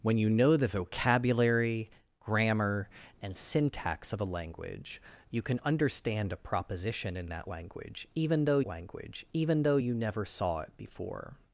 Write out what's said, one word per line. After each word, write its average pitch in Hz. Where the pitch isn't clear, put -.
When 113
you 107
know 127
the 131
vocabulary, 117
grammar, 107
and 98
syntax -
of 104
a 101
language, 87
you 117
can 117
understand 117
a -
proposition 92
in 87
that 85
language 85
even 160
though 143
language -
even 160
though 143
you 123
never 110
saw 87
it -
before. -